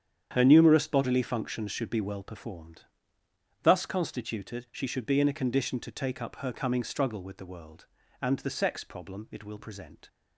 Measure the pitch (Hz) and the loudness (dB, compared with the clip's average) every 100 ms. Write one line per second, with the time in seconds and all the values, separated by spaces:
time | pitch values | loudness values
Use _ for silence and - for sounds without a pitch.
0 | _ _ _ 127 127 156 165 156 - 139 | _ _ _ 4 10 10 10 6 4 0
1 | 131 127 123 117 - - 107 - 107 113 | 2 0 0 -4 -4 -6 -6 -4 -2 -2
2 | 101 101 - 107 120 87 82 82 _ _ | -2 -6 -8 -10 -10 -10 -14 -20 _ _
3 | _ _ _ _ _ _ 156 180 - 190 | _ _ _ _ _ _ 2 2 0 -2
4 | 165 - - 107 - 120 - - 127 135 | -2 -4 -6 -6 -6 -10 -10 -8 -4 -4
5 | 113 139 143 139 127 131 - 123 - - | 0 2 2 2 0 0 0 -6 -6 -6
6 | 131 127 120 - 131 - 127 123 117 - | -6 -4 -10 -6 -8 -4 0 0 -2 -2
7 | 131 107 92 95 92 90 78 82 - _ | -2 -2 -10 -12 -12 -12 -14 -20 -20 _
8 | _ _ 131 135 135 - 190 - - 95 | _ _ -2 -2 -2 -2 -2 -4 -12 -12
9 | 85 95 110 110 104 104 117 101 78 - | -10 -10 -10 -12 -10 -10 -10 -12 -14 -18
10 | - _ _ | -20 _ _